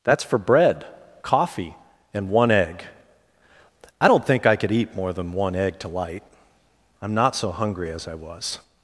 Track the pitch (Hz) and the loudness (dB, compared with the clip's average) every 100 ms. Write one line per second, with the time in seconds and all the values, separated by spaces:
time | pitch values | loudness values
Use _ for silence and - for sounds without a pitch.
0 | - 139 - 120 98 131 120 - - - | 2 0 2 -2 4 6 6 2 -8 -20
1 | - - - 135 170 - 85 - _ _ | -20 -18 0 2 2 -4 -10 -12 _ _
2 | _ 101 95 107 117 104 82 87 - - | _ -6 2 4 6 6 4 -4 -18 -20
3 | _ _ _ _ _ _ _ _ - _ | _ _ _ _ _ _ _ _ -20 _
4 | - - - 131 117 107 101 110 104 98 | 0 0 0 0 2 0 0 0 -2 -4
5 | 92 87 87 92 95 92 98 82 87 90 | -6 -6 -6 -4 -2 0 -2 -4 -8 -6
6 | 85 92 _ _ _ _ _ _ _ _ | -6 -8 _ _ _ _ _ _ _ _
7 | 101 107 127 - 104 87 107 90 85 80 | -4 2 2 0 -6 -2 -4 -2 -6 -8
8 | - 82 80 85 - - _ _ | -10 -12 -14 -12 -10 -10 _ _